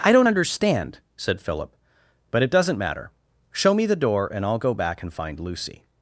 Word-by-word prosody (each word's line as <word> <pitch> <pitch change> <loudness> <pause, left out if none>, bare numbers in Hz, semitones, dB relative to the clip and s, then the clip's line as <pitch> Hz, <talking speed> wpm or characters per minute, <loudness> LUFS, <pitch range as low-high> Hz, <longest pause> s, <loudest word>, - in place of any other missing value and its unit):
'I 205 - +8
don't 255 -2 +8
understand,' 205 -1 +1 0.2
said - - -3
Philip; - - -6 0.5
'but 115 - +2
it 130 - +2
doesn't 185 0 +4
matter. - - -5 0.4
Show 195 0 +4
me 220 +2 +2
the 210 -1 +2
door 105 - 0
and 100 -2 -4
I'll 110 +2 0
go 125 0 +1
back 85 -3 -4
and 90 -2 -9
find 80 -2 -8
Lucy.' 85 -1 -9
125 Hz, 200 wpm, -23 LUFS, -, 0.5 s, I